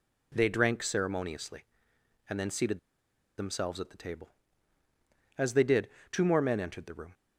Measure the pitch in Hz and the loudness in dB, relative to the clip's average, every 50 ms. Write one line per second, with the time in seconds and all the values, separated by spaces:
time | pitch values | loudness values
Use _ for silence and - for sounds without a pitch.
0 | _ _ _ _ _ _ - 117 113 110 - 113 120 117 117 117 - - - 104 | _ _ _ _ _ _ 0 2 2 2 4 4 4 4 2 0 -4 -2 0 0
1 | 95 95 98 92 92 87 78 71 - - - - _ _ _ _ _ _ _ _ | 0 0 -2 -4 -4 -6 -8 -8 -12 -14 -14 -18 _ _ _ _ _ _ _ _
2 | _ _ _ _ _ - 104 101 98 101 - - 127 107 104 90 _ _ _ _ | _ _ _ _ _ -8 -6 -4 -4 -4 -2 -2 -2 -2 -2 -6 _ _ _ _
3 | _ _ _ _ _ _ _ - 98 95 - - 95 90 87 92 92 - - - | _ _ _ _ _ _ _ -8 -8 -6 -4 -4 -4 -4 -4 -6 -10 -10 -12 -12
4 | - 90 85 80 92 _ _ _ _ _ _ _ _ _ _ _ _ _ _ _ | -10 -10 -10 -10 -12 _ _ _ _ _ _ _ _ _ _ _ _ _ _ _
5 | _ _ _ _ _ _ _ - 135 123 117 139 131 123 135 110 101 - - - | _ _ _ _ _ _ _ -2 -2 2 4 4 6 6 4 2 2 -2 -18 -20
6 | - _ - - 180 180 170 156 139 127 120 104 92 82 - 92 82 - 85 76 | -14 _ 0 2 4 4 4 4 4 2 0 0 -2 -4 -8 -12 -14 -14 -14 -14
7 | 78 87 90 _ _ _ _ | -14 -14 -16 _ _ _ _